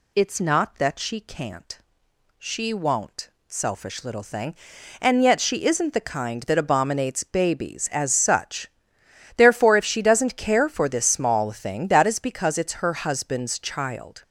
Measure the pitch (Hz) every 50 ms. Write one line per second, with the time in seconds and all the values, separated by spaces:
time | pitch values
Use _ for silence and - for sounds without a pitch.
0 | _ _ _ 202 196 - - - 185 160 147 160 185 - _ - 143 139 - -
1 | - - 226 220 _ - - - 135 110 90 87 _ _ - _ _ _ _ _
2 | _ _ _ _ _ _ _ _ - - - - 226 226 226 202 165 151 135 113
3 | 98 - _ - - _ _ _ _ _ - - - 117 98 - - 98 - -
4 | - 127 107 104 104 - - 107 110 151 - - - - - - - - - -
5 | - 254 254 254 254 254 240 - - - 254 - - 294 330 - 349 302 - -
6 | - - - 143 123 117 117 120 - - 156 160 156 147 143 135 135 139 143 139
7 | 135 131 - - - _ - 185 185 175 156 135 110 71 - - - - - 147
8 | 147 131 - - - - 175 95 - _ - - - - _ _ _ _ _ _
9 | _ _ _ - - - - - 240 240 233 - 247 220 214 208 202 - - 220
10 | 202 214 226 220 254 247 - - - 220 214 226 285 311 - - 151 143 131 120
11 | - - - - 135 120 117 107 107 107 104 - - 104 95 107 160 190 - 147
12 | 165 214 220 - - 254 - - 190 160 151 165 165 - - - - 175 165 -
13 | - 165 139 131 - - 135 127 123 120 - - - - - 151 139 131 120 -
14 | - 85 - - _ _